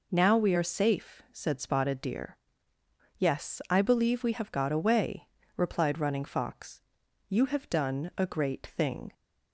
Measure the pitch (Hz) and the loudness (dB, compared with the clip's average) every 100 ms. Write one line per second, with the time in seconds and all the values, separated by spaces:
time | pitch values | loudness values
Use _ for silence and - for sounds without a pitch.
0 | _ 175 185 226 214 175 175 - 214 208 | _ 4 4 6 4 2 0 2 2 2
1 | - - - - - 139 - 139 135 135 | -4 -20 -20 -6 -4 -4 -2 0 0 -2
2 | 131 - - - _ _ _ _ _ _ | -4 -6 -10 -14 _ _ _ _ _ _
3 | _ _ 175 151 - - - 190 208 240 | _ _ 0 0 -6 -14 0 2 4 4
4 | 233 240 233 220 208 143 139 151 196 233 | 2 0 -2 -2 -4 -2 0 0 2 2
5 | 147 - _ _ _ - 175 - 151 147 | 0 -6 _ _ _ -4 -2 0 0 0
6 | 147 139 143 - 123 - - - _ _ | -2 -2 -4 -4 -4 -8 -20 -20 _ _
7 | _ _ _ 196 262 285 - 160 135 135 | _ _ _ 0 0 -2 -2 -2 0 -4
8 | 170 - 185 160 139 135 - - 147 - | -6 -4 -4 0 -2 -4 -8 -2 -2 -2
9 | - _ _ _ _ | -12 _ _ _ _